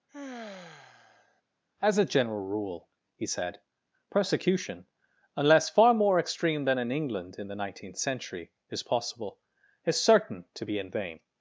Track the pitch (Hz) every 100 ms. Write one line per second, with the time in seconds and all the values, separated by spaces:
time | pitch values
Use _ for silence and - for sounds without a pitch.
0 | _ 285 277 247 220 190 170 147 135 -
1 | _ _ _ _ _ _ _ _ 208 202
2 | 190 143 117 107 95 104 101 85 _ _
3 | _ _ 107 - 87 - _ _ _ _
4 | _ 202 196 151 - 185 - 90 - _
5 | _ _ _ - 143 156 - - 233 226
6 | 202 180 160 - 170 151 135 131 120 139
7 | 147 101 90 98 101 101 101 - 98 90
8 | - 127 - 92 82 _ _ 107 - 120
9 | - - 104 - _ _ _ _ - 156
10 | - 220 - 90 - - 110 104 95 110
11 | 92 80 _ _